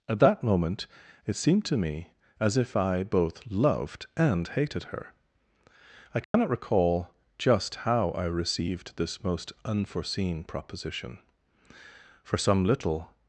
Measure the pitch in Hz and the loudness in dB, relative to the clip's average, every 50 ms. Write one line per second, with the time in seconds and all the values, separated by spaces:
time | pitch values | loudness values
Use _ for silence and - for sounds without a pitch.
0 | _ - 117 107 139 180 208 - - 113 101 90 85 82 95 - - _ - - | _ -4 4 6 6 6 6 4 2 2 4 4 4 0 -2 -6 -8 _ -16 -20
1 | - - - _ _ - 104 - - 147 180 208 208 - 156 117 90 78 76 78 | -20 -20 -20 _ _ -6 -6 0 2 4 4 4 2 0 -2 0 0 -2 -4 -6
2 | 82 - _ _ _ _ _ _ 110 107 101 127 120 - - 107 95 95 92 92 | -10 -12 _ _ _ _ _ _ -2 0 2 0 -2 0 0 0 0 2 0 0
3 | 95 101 - 92 85 80 - - - 110 95 98 131 147 95 58 67 82 - - | -2 0 2 2 2 2 -2 -10 -12 -6 -2 2 2 2 2 0 -4 -8 -10 -16
4 | - - _ - 165 147 101 85 85 - - 135 147 147 - 90 - - - - | -18 -12 _ 0 0 2 2 0 -2 -4 -2 -4 -4 -2 -4 -10 -10 -8 -12 -12
5 | - - _ _ _ _ _ _ _ _ _ _ _ _ _ _ - - - - | -12 -16 _ _ _ _ _ _ _ _ _ _ _ _ _ _ -20 -20 -20 -20
6 | - _ - 123 - _ - 226 240 160 123 - - - 117 98 87 87 87 87 | -20 _ -6 -6 -2 _ 2 2 2 2 0 -4 0 2 4 4 6 4 2 0
7 | 90 - _ _ _ _ _ - - 131 120 95 - - - - - 117 120 117 | -2 -6 _ _ _ _ _ -2 2 4 4 4 2 -6 -12 -6 -2 0 0 2
8 | 101 85 - - 90 85 85 85 82 - - - 87 90 92 85 - - - - | 0 0 -2 -2 -4 -2 -2 -2 -2 -2 -2 -2 -2 -2 -4 -6 -8 -14 -6 -6
9 | 87 - - - - 92 90 85 - - - _ _ 117 107 104 98 - - 92 | -4 -4 -4 -6 -4 -4 -4 -2 -6 -12 -18 _ _ -4 -2 -2 -2 -2 -4 -6
10 | - - - - 95 90 85 78 82 - - 78 - - - 85 - 80 - - | -6 -4 -4 -4 -2 -2 -4 -6 -8 -8 -10 -10 -10 -10 -14 -10 -10 -8 -8 -8
11 | - 60 - - _ _ _ _ _ _ _ _ _ _ - - - - - - | -10 -12 -14 -16 _ _ _ _ _ _ _ _ _ _ -20 -20 -20 -20 -20 -20
12 | - - _ _ _ - - 87 - 107 98 98 92 95 131 - - 85 80 80 | -20 -20 _ _ _ -4 -4 0 2 2 4 4 4 2 2 2 0 -2 -2 -2
13 | 85 - _ _ _ | -6 -12 _ _ _